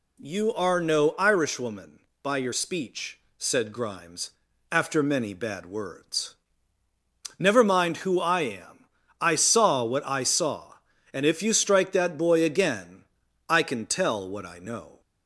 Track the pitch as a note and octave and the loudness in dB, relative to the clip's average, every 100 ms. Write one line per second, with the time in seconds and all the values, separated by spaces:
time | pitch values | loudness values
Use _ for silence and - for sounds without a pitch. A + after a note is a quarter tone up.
0 | _ _ C#3 F#3+ A3 F3+ F3+ F3+ E3 D#3 | _ _ -8 -2 -2 0 0 2 2 4
1 | D3+ E3 G3 G3+ D3 - B2 G2+ D#2+ - | 4 4 4 4 0 -2 -6 -8 -14 -20
2 | _ _ C#3 C#3 B2+ A2 - F#3 A2+ - | _ _ -6 -4 -4 -4 -6 -6 -8 -10
3 | - - _ _ - C3+ G#2+ A2 A2+ F#2 | -14 -16 _ _ -2 -2 -2 -6 -8 -8
4 | E2+ F2 - _ _ _ _ E3 D#3 D#3+ | -16 -14 -14 _ _ _ _ -2 0 0
5 | C#3+ C#3 G#2+ F#2 A2 F#2+ E2+ G#2 F#2+ - | 0 0 -2 -6 -8 -8 -8 -8 -8 -12
6 | _ - - _ _ _ _ _ _ _ | _ -8 -8 _ _ _ _ _ _ _
7 | _ _ - - F3+ A#3 G#3+ F#3 F3 D#3+ | _ _ -18 0 4 6 6 4 0 -2
8 | F#3+ F3 E3+ F3+ C3+ F#2+ E2 - _ _ | -2 -2 0 -2 -2 -6 -18 -20 _ _
9 | _ _ E3 D#3+ - A3+ G3+ C#3 A2+ C3+ | _ _ 0 2 4 6 4 4 0 -2
10 | C#3+ C3+ B2+ - D#3 F#2+ D#2+ - _ _ | -2 -4 0 0 -2 -4 -12 -20 _ _
11 | _ C3+ C#3+ E3 A3 G#3 - G3 F#3 F#3+ | _ 0 0 0 0 0 4 2 2 0
12 | F3+ D3+ E3+ E3 E3 D3+ F#3 G#2+ F2 F#2+ | -2 0 2 4 4 2 0 -2 -10 -20
13 | _ _ _ _ - E3 D#3 A#2+ G#2+ - | _ _ _ _ 0 0 2 -4 -4 -2
14 | F3 G#2+ F#2+ G2+ F#2 F2 F#2+ A2+ D2+ - | 0 -2 -6 -10 -10 -14 -12 -12 -12 -20
15 | _ _ | _ _